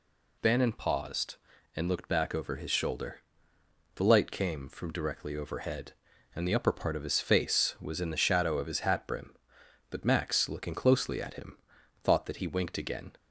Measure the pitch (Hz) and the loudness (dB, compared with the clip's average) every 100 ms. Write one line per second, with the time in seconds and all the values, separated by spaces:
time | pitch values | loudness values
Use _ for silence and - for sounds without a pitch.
0 | _ _ _ _ 110 120 123 - - 71 | _ _ _ _ 2 4 2 2 0 0
1 | 71 67 - - _ - _ - 87 90 | -2 -8 -8 -12 _ -20 _ -4 0 0
2 | - 85 80 80 71 69 78 - 76 65 | 0 0 2 -2 -4 -6 -2 -2 -2 -2
3 | 65 - _ _ _ _ _ _ _ - | -6 -10 _ _ _ _ _ _ _ 0
4 | 101 110 - - 92 76 67 - 87 82 | 6 6 6 -2 -4 -4 -8 -8 -6 -2
5 | 78 69 76 73 73 71 87 73 69 - | -4 -4 -6 -6 -6 -6 -6 -6 -10 -18
6 | _ _ _ - 87 113 - - 82 78 | _ _ _ -4 0 2 2 0 -4 -4
7 | 73 - - 98 67 - - - 92 82 | -2 -4 4 4 4 0 0 -4 -6 -4
8 | 87 78 - 90 82 73 71 78 95 92 | -2 0 2 2 2 0 -2 -2 0 -2
9 | - 60 - _ _ - - _ _ - | -2 -8 -8 _ _ -20 -20 _ _ -4
10 | 120 127 - - - 80 - 82 123 131 | 2 0 2 -2 -2 -4 -6 2 4 4
11 | - 60 - - - - _ - _ _ | 2 -4 -6 -8 -12 -16 _ -20 _ _
12 | - 82 - - 87 87 90 - 73 60 | 4 4 2 -4 -2 -2 -2 -4 -6 -6
13 | - - _ | -8 -18 _